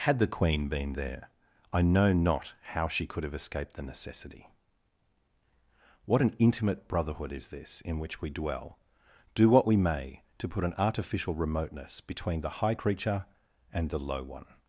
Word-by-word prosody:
Had 145 Hz, -2 st, +5 dB
the 110 Hz, -, +5 dB
Queen 75 Hz, -7 st, +1 dB
been 70 Hz, -1 st, -3 dB
there, 70 Hz, -1 st, -7 dB, 0.4 s
I 90 Hz, -, +3 dB
know 95 Hz, +3 st, +6 dB
not 85 Hz, -5 st, +2 dB, 0.2 s
how -, -, 0 dB
she -, -, 0 dB
could 85 Hz, -, -7 dB
have 75 Hz, 0 st, -5 dB
escaped -, -, -4 dB
the -, -, -9 dB
necessity. -, -, -7 dB, 1.6 s
What 125 Hz, +5 st, +4 dB
an 115 Hz, -, +4 dB
intimate 115 Hz, -3 st, +3 dB
brotherhood 80 Hz, -4 st, -3 dB
is -, -, -8 dB
this -, -, -7 dB
in 80 Hz, -2 st, -4 dB
which 80 Hz, -, -7 dB
we 80 Hz, -, -4 dB
dwell, 75 Hz, +1 st, -6 dB, 0.6 s
do 110 Hz, 0 st, +8 dB
what 130 Hz, 0 st, +9 dB
we 110 Hz, -1 st, +6 dB
may 75 Hz, -8 st, 0 dB, 0.2 s
to -, -, -4 dB
put 95 Hz, -, -3 dB
an 90 Hz, -1 st, -1 dB
artificial 100 Hz, -3 st, 0 dB
remoteness 80 Hz, -3 st, -3 dB
between 85 Hz, -2 st, -4 dB
the 80 Hz, +7 st, -6 dB
high 110 Hz, +1 st, +3 dB
creature 100 Hz, -1 st, -1 dB, 0.5 s
and 80 Hz, -3 st, -1 dB
the 80 Hz, -, -3 dB
low 70 Hz, -1 st, -5 dB
one! 65 Hz, 0 st, -13 dB
85 Hz, 170 wpm, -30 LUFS, 75-100 Hz, 1.6 s, what